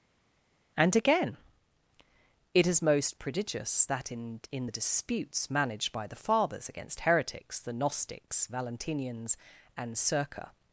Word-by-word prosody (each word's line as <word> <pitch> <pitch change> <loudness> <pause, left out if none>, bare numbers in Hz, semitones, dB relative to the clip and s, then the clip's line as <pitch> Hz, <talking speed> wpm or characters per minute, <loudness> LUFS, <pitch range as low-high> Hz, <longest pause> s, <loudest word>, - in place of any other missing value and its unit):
And 165 +6 +4
again: 285 +9 +3 1.2
"It 180 -1 +6
is 175 -2 +5
most 145 -3 +3
prodigious 195 +9 +2
that, 135 -1 -4
in 115 -2 -10
in 130 -3 -6
the 120 - -8
disputes 115 - +1
managed 135 -6 -1
by 110 -3 -7
the - - -14
Fathers 220 -2 -1
against - - -3
heretics, 160 -6 0
the 120 - -6
Gnostics, 145 +4 -2
Valentinians, 120 -1 -4 0.4
and 115 -1 -7
circa. 145 +4 +2
135 Hz, 125 wpm, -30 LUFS, 120-165 Hz, 1.2 s, It